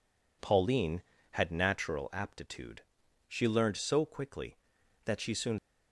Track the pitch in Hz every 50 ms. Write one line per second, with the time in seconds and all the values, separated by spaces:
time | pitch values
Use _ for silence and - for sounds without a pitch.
0 | _ _ _ _ _ _ _ _ - - 107 95 92 107 131 131 95 78 82 90
1 | - _ _ _ _ _ - - 95 85 82 82 90 98 98 - - - 80 71
2 | 69 - - 95 101 - _ - 76 _ - - 64 58 57 - - _ _ _
3 | _ _ _ _ _ _ - - 123 117 110 117 113 110 95 - - - 143 147
4 | 156 - - - 139 - - - 64 - - _ _ _ _ _ _ _ _ _
5 | _ - 107 - - - 107 - - 123 110 101 _ _ _ _ _ _